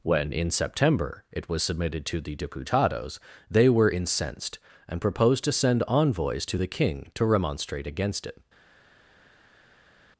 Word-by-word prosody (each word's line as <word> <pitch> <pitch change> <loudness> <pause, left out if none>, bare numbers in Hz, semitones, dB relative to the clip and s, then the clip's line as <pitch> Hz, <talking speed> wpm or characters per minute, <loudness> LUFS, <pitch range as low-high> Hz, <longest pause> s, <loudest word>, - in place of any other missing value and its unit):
When, 75 -1 +1
in 85 +3 -1
September, - - +1
it - - -8
was 85 -1 -1
submitted 80 -3 -2
to 85 - -3
the 75 0 -9
Diputados, - - -1 0.3
they 115 +4 +7
were 115 -4 +6
incensed 90 -3 -2 0.3
and 85 +1 -6
proposed 115 +6 +3
to 145 - +1
send 125 -4 +3
envoys 135 - +1
to 90 - -3
the 95 0 -1
king 70 -5 -2
to 115 - 0
remonstrate 85 -9 -1
against 95 +8 -4
it. - - -13
90 Hz, 140 wpm, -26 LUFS, 80-115 Hz, 0.3 s, they